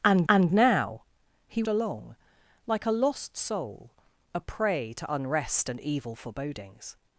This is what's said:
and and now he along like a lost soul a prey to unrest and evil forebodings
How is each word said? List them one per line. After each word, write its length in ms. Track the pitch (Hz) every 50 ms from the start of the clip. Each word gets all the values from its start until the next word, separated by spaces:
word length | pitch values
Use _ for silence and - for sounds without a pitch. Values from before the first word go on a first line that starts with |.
| -
and 260 | 208 196 185 165
and 260 | - 208 196 185 160
now 500 | 175 214 233 262 214 147 110 95 110 113 _ _ _ _ _ _ _ _ _
he 160 | _ - 226 220
along 480 | 220 208 214 226 208 139 107 113 113 113 _ _ _ _ _ _ _ _ _ _
like 180 | - 220 214 -
a 60 | 233
lost 460 | 220 226 254 285 277 - - - _
soul 540 | - - - 226 185 135 107 101 - - 117 _ _ _ _ _ _ _ _ -
a 60 | 180
prey 540 | _ - - - 220 208 185 147 120 110 117
to 180 | - 170 -
unrest 580 | 151 139 135 131 151 156 127 - - - - -
and 100 | 123 -
evil 360 | - 151 147 143 - 120 113
forebodings 800 | - - 120 107 139 139 147 143 - 98 98 98 113 - - - _ _ _ _